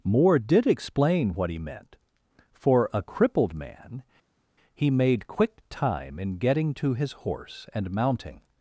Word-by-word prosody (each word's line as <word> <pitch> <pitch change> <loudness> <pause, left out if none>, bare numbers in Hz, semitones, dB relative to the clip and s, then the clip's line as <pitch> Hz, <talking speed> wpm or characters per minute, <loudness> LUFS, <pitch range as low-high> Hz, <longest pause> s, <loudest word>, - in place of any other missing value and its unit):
Moore 145 - +5
did 175 - +4
explain 145 - +2
what 90 -1 -2
he 85 - -7
meant. 80 -3 -12 0.6
For 125 -3 +3
a 105 - -1
crippled 80 -2 +1
man, 115 - -13 0.7
he 145 -1 +1
made 130 -5 +2
quick 220 +1 -1
time 70 +3 -4
in 95 -1 -5
getting 140 - +1
to 140 -1 -1
his 140 +2 -3
horse - - -9
and 100 -4 -5
mounting. 115 +4 -2
125 Hz, 145 wpm, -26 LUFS, 95-145 Hz, 0.7 s, Moore